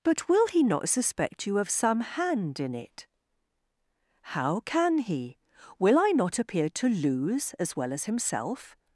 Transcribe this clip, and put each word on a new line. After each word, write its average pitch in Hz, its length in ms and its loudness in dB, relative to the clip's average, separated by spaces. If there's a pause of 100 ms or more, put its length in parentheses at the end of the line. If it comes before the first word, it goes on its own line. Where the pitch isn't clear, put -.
"But - 240 0
will 427 200 4
he 339 160 4
not 185 260 2
suspect - 560 -2
you 202 120 0
of 202 120 0
some 226 320 2
hand 233 580 -2
in 135 140 -4
it?" - 340 -14 (1120)
"How 156 400 -2
can 330 380 2
he? 143 380 -4 (400)
Will 214 220 6
I 415 120 2
not 226 280 2
appear 170 300 -2
to - 200 0
lose 156 720 0
as - 160 -4
well 127 180 -4
as - 120 -6
himself? 208 680 -4 (200)